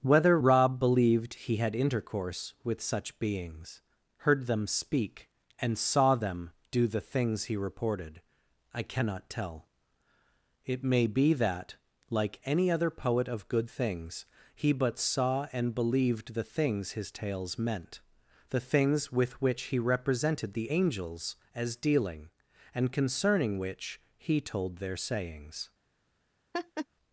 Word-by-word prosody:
Whether 160 +5 +8
Rob 130 -2 +6
believed 120 -2 +4
he 115 -3 -2
had 110 -1 0
intercourse 110 -8 -2
with - - -3
such - - -4
beings, 90 -6 -5 0.4
heard 140 -4 +3
them 105 -4 0
speak, - - -1 0.3
and 115 -3 -1
saw 135 +2 +5
them, 90 -7 -4 0.2
do 120 -2 +4
the 110 -1 -2
things 115 -5 -1
he 110 - -3
reported, 95 -4 -4 0.5
I - - -3
cannot 110 -7 -3
tell: 85 -8 -7 1.0
it 130 0 -4
may 125 -3 +4
be 135 +9 +5
that, 105 - -1 0.4
like 105 -2 -1
any 175 +6 +3
other 165 0 +2
poet 125 -5 0
of 115 -6 -6
good 115 -1 0
things, 90 -9 -5 0.3
he 150 -1 +2
but 130 -3 0
saw 130 +2 +1
and 120 -2 -1
believed 120 -1 +1
the 115 -1 -2
things 110 - -1
his 105 -4 -6
tales 95 -3 -5
meant, 115 -7 -4 0.5
the 130 - +1
things 140 +3 +2
with 125 0 0
which 130 -2 +1
he 130 - -1
represented 125 0 +1
the 115 +2 -4
angels 100 - -1 0.2
as 120 0 -3
dealing, 100 - 0 0.4
and 125 0 0
concerning 135 - +2
which 95 0 -6 0.2
he 155 -2 0
told 95 -7 -5
their 95 0 -5
sayings. 80 -5 -5
120 Hz, 135 wpm, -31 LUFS, 100-130 Hz, 1.0 s, Whether